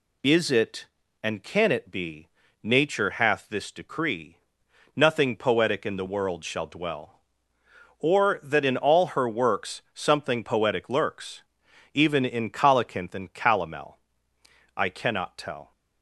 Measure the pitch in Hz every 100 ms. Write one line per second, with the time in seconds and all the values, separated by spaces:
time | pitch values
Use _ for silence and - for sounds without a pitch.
0 | _ _ 135 165 147 120 110 - - _
1 | _ _ 110 104 - 202 220 120 - 98
2 | 85 76 80 _ _ _ 104 127 147 -
3 | 98 - 113 95 - 104 - - 82 -
4 | 160 90 76 _ _ _ _ _ _ -
5 | 156 156 135 107 135 117 110 101 107 95
6 | 95 101 95 85 - - 80 - 87 76
7 | 80 _ _ _ _ _ _ - - _
8 | 156 196 202 185 143 147 135 127 139 165
9 | 170 147 123 110 123 98 - - _ -
10 | - 147 143 120 101 113 107 90 - 131
11 | 127 - - - _ _ _ _ _ 139
12 | 156 147 127 117 110 - 143 131 110 98
13 | 90 98 92 - 123 107 82 73 67 _
14 | _ _ _ _ _ _ _ - 98 -
15 | 127 104 87 - - 73 69 _ _ _